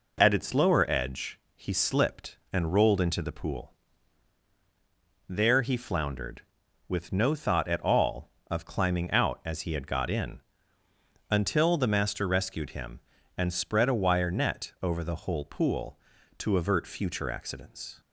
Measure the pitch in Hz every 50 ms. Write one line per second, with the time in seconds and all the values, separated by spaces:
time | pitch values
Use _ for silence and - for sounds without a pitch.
0 | _ _ _ - 101 107 101 95 - - - 131 165 190 175 110 85 - 78 67
1 | 62 67 65 - - - - _ _ _ _ _ - - 95 - - - 131 143
2 | 127 - - - - - - _ _ _ - 92 85 80 85 101 107 110 101 92
3 | 90 85 - 90 78 76 73 - - 78 69 60 - - _ _ _ _ _ _
4 | _ _ _ _ _ _ _ _ _ _ _ _ _ _ _ _ _ _ _ _
5 | _ _ _ _ _ - 92 92 107 113 123 135 123 123 131 113 - - 95 80
6 | 76 71 69 64 62 58 55 - - _ _ _ _ _ _ _ _ - 92 87
7 | - - 98 95 110 135 156 147 - - 90 82 78 90 87 85 - 92 117 123
8 | 80 58 55 60 - _ _ _ _ _ - 85 - - - - 95 90 90 87
9 | 85 85 - 117 117 76 - - _ 80 82 - - - 80 73 67 - - 65
10 | 64 73 95 113 85 58 53 - _ _ _ _ _ _ _ _ _ _ _ _
11 | _ _ _ _ _ _ 107 104 101 - - 151 156 170 175 151 135 110 104 101
12 | 101 98 - - 101 90 90 95 - - - 82 76 71 - 73 60 57 57 53
13 | _ _ _ _ _ _ _ - 90 87 85 - - _ - 107 120 131 127 107
14 | 95 90 90 90 90 87 87 117 139 101 - - - - _ _ - 90 85 85
15 | 82 80 82 - - - 87 76 71 - - - 165 139 87 64 57 58 - _
16 | _ _ _ _ _ _ _ _ - 110 98 90 85 98 98 87 - - - -
17 | 104 87 - - 76 62 58 55 - - - - 65 - _ - - - - -
18 | _ _